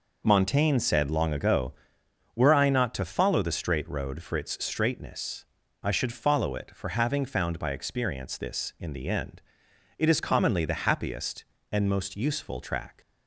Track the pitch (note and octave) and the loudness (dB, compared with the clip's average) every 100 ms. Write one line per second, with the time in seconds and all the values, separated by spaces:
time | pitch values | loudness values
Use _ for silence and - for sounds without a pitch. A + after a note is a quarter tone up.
0 | _ _ A2+ G2+ F#2+ C#3 D#3 C3+ - D2+ | _ _ 4 6 6 2 4 2 2 2
1 | C#2+ D#2 E2 D2 G2+ F2 C2 - _ _ | 2 2 2 0 2 2 0 -8 _ _
2 | _ _ _ - C3 D3 C#3+ C3+ B2 - | _ _ _ 2 4 6 4 2 2 -2
3 | F#2 - G3 D3+ E2+ - - D#2+ D#2+ D2 | -4 2 2 2 0 -2 0 -2 0 -4
4 | C2+ C#2+ - D#2+ D2 - - - A2 B2+ | -4 -6 -4 -4 -4 -8 -8 -2 -2 -2
5 | C2 - - - _ _ _ _ G2 G2+ | -10 -10 -10 -12 _ _ _ _ -2 -2
6 | B2 - D3 F3+ D2 B1+ - - F2 F#2 | -2 0 2 2 0 -2 -8 -8 -4 0
7 | A#2 C#3+ C3 G#2 E2+ E2 D2+ C#2 - B2 | 0 0 0 0 0 0 -2 -4 -6 -4
8 | A#2 C2+ C2 - B1+ - - _ E2+ C#2 | -2 -4 -8 -6 -6 -4 -8 _ -6 -4
9 | D2 G2+ C#2 - _ _ _ _ _ - | -2 -2 -2 -12 _ _ _ _ _ 0
10 | D#3 D#3+ - - F3+ F#2 D#2+ D#2 - D#3 | 2 2 2 2 4 2 0 0 0 0
11 | D2 A#1 - - _ _ _ G#2+ G2+ G2 | -2 -6 -8 -10 _ _ _ 0 2 0
12 | - G2+ C3 C#3+ - B1 - B1 A#1+ _ | -2 -4 -2 -4 -6 -8 -4 -6 -6 _
13 | _ _ | _ _